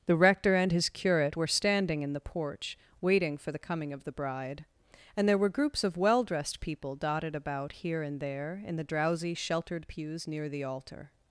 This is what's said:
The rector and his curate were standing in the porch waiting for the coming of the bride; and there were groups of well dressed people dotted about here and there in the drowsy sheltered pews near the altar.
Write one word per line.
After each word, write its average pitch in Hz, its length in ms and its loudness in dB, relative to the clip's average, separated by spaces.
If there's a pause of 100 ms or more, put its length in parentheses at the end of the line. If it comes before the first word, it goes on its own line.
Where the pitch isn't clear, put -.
The 175 80 6
rector 190 400 6
and 185 160 4
his 165 180 2
curate 156 480 2
were 165 120 0
standing 190 540 2
in 143 120 -2
the 143 80 -4
porch - 560 -6 (240)
waiting 180 360 4
for - 140 -6
the 147 80 -6
coming 156 320 -4
of 139 140 -12
the 156 60 -6
bride; 135 540 -6 (520)
and 202 100 4
there 202 100 6
were 202 120 4
groups 285 340 0
of 175 140 -2
well 220 260 4
dressed 156 380 -4
people 139 340 -6
dotted 156 400 -2
about 143 380 -4
here 165 280 -4
and 143 180 -4
there 143 460 -6
in 170 120 -4
the 156 60 -4
drowsy 160 500 0
sheltered 165 560 -4
pews 160 400 -8
near 151 220 -4
the 143 140 -6
altar. 135 480 -8 (200)